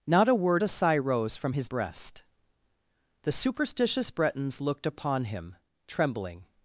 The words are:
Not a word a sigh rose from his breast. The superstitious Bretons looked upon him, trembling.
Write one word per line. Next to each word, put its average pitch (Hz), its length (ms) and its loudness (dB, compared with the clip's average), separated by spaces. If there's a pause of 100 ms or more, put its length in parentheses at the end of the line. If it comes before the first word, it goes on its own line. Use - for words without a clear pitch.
Not 185 200 6
a 254 80 6
word 180 280 2
a 214 60 0
sigh 165 300 2
rose 123 380 0
from 135 180 -2
his 135 160 -2
breast. - 540 -6 (1000)
The 151 100 -2
superstitious 254 800 -2
Bretons 139 500 -2
looked 143 260 -2
upon 139 400 -2
him, 92 300 -8 (300)
trembling. 98 600 -4 (180)